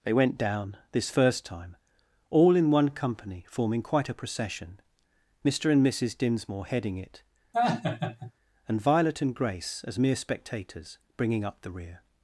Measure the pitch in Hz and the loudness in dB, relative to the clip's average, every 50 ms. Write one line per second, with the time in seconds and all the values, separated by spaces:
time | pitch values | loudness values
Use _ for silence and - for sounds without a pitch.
0 | _ 113 110 127 131 127 - - 120 101 104 104 101 98 101 - _ _ - 123 | _ 2 4 4 4 2 2 0 -2 -2 -2 -4 -6 -8 -12 -16 _ _ -4 -4
1 | - - - 143 131 127 120 - - - 92 85 85 90 87 _ _ _ _ _ | -4 0 2 4 4 4 4 0 -10 -12 -14 -14 -14 -16 -18 _ _ _ _ _
2 | _ _ _ _ _ _ - 156 165 180 180 180 165 151 147 147 147 139 143 - | _ _ _ _ _ _ 4 6 6 6 6 6 4 4 4 4 4 2 0 -4
3 | - 127 113 - - 101 92 90 - - - - 120 110 113 117 107 - - 147 | -4 -4 -4 -6 -10 -12 -12 -12 -14 -10 -4 -2 0 0 0 -2 -2 0 -2 -2
4 | 131 - 117 - - - - - 117 101 - - - 85 92 - _ _ _ _ | -2 -2 -8 -10 -10 -10 -6 -6 -6 -6 -8 -10 -12 -16 -16 -20 _ _ _ _
5 | _ _ _ _ _ _ _ _ - 143 135 - - 156 151 139 135 135 120 - | _ _ _ _ _ _ _ _ -2 -2 -2 2 2 4 6 6 6 6 4 0
6 | 127 117 - - 131 120 117 110 - - 101 98 92 - 131 123 - 107 92 92 | -4 -4 -2 0 0 0 0 0 -2 -6 -8 -8 -4 -2 -4 -2 -2 -2 -6 -6
7 | 92 - - - _ _ _ _ _ _ - 233 240 214 120 - - 143 117 - | -8 -12 -16 -20 _ _ _ _ _ _ -2 0 2 2 0 -2 -4 -6 -4 -4
8 | - 117 - _ - - _ _ _ _ _ _ _ - 110 104 101 139 151 165 | -6 -6 -6 _ -16 -18 _ _ _ _ _ _ _ -4 -4 0 2 4 4 4
9 | 165 160 151 - 151 131 120 - 131 113 92 90 - - - - - - 104 120 | 4 2 0 0 -2 -2 0 0 -2 -2 -2 -6 -8 -10 -12 -10 -12 -8 0 2
10 | 127 135 131 - - - 123 - _ - - 110 92 - - 85 82 - - _ | 2 2 2 0 -2 -6 -8 -8 _ -8 -8 -8 -8 -10 -14 -16 -16 -16 -20 _
11 | _ _ _ - 123 113 117 110 101 101 - _ - 107 87 90 87 85 90 - | _ _ _ -2 0 0 0 0 -2 -4 -8 _ -14 -12 -12 -12 -12 -14 -16 -20
12 | _ _ _ _ | _ _ _ _